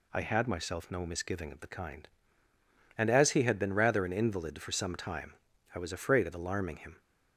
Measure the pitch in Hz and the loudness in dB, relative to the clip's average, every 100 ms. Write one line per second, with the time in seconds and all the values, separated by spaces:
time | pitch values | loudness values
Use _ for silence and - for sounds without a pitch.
0 | _ 92 87 110 120 87 - 85 - 90 | _ -4 0 0 2 -2 -4 -6 -6 -6
1 | 85 85 - 90 78 78 - - 85 67 | -4 -6 -4 -6 -6 -12 -14 -10 -10 -12
2 | - _ _ _ _ _ _ _ _ - | -18 _ _ _ _ _ _ _ _ 0
3 | 110 127 147 - 123 101 98 98 117 107 | 4 6 6 4 2 2 2 4 4 4
4 | 90 92 117 98 80 73 - - 95 82 | 0 2 0 0 -6 -8 -6 -4 -4 -6
5 | - 78 69 - _ _ _ 87 87 90 | -6 -8 -8 -18 _ _ _ -10 -8 -6
6 | - 135 85 87 87 98 92 76 73 - | 4 4 4 -4 -4 -2 -2 -6 -14 -18
7 | _ _ _ | _ _ _